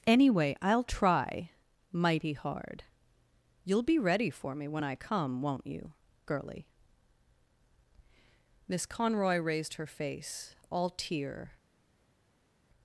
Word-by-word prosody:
Anyway, 225 - +7
I'll 225 +6 +5
try, 175 -6 +2 0.4
mighty 165 -3 +2
hard. 130 - -8 0.8
You'll 200 +5 +2
be 325 +5 +4
ready 190 - +3
for 135 +1 -8
me 145 -1 -7
when 155 +1 -3
I 140 -3 -2
come 130 -1 -2
won't 140 -3 -3
you, - - -10 0.3
girlie?" - - -6 2.0
Miss 180 -2 -1
Conroy 210 -5 +1
raised 160 -2 -1
her 160 -1 -7
face, 145 0 -7 0.2
all 180 +1 0
tear 150 -6 -5
165 Hz, 105 wpm, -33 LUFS, 145-195 Hz, 2.0 s, Anyway